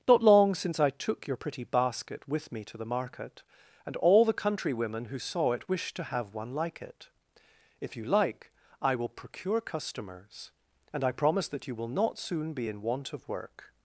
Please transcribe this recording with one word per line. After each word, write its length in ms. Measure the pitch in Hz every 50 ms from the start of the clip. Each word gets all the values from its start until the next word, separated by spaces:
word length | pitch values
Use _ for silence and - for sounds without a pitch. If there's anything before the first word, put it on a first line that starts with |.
| _
Not 160 | - 254 -
long 340 | 226 220 208 202 202 202 185
since 240 | - - 175 160 -
I 100 | 151 139
took 380 | 135 _ - - 220 - -
your 80 | -
pretty 320 | 131 - - 151 - - 117
basket 640 | - - 123 127 127 117 - - - 117 - - -
with 240 | 143 151 - -
me 100 | 123 110 104
to 120 | - -
the 80 | 107 113
market, 580 | 113 123 123 127 117 - - 117 127 _ - - _ _ _ - _ _ _ _
and 100 | - -
all 280 | - - 170 190 214 233
the 80 | 220
countrywomen 720 | 220 - - 208 208 196 - 160 127 113 113 107 110 113 120
who 120 | 107 127 127
saw 340 | - - - 175 156 127
it 160 | 120 117 - -
wished 280 | 185 165 - - -
to 80 | - -
have 300 | - 139 123 113 101 101
one 200 | 110 110 120 127
like 280 | 151 165 170 _ -
it. 260 | 101 98 - _ - _ _ _ _ _ _ - _ _ _ _ _ _ _ _
If 160 | 139 123 -
you 80 | 120 107
like 460 | 117 170 214 196 127 - _ - - _ _ _ _ - _
I 140 | - 135 131
will 140 | 117 120 117
procure 500 | _ - - - - - - 185 214 226
customers, 920 | - - - 156 - - - - 110 95 92 90 92 _ - - - - _ _ _ _ _ _ _ _
and 100 | - 143
I 100 | 131 127
promise 360 | 123 - 151 151 170 196 175 -
that 180 | - 135 -
you 80 | 139 123
will 140 | 110 117 117
not 300 | 127 175 214 - - -
soon 340 | - - 180 156 151 160
be 160 | 147 131 117
in 140 | 110 104 104
want 320 | 101 113 123 139 135 - -
of 120 | 135 _
work." 440 | - 107 92 101 - _ - - - _ _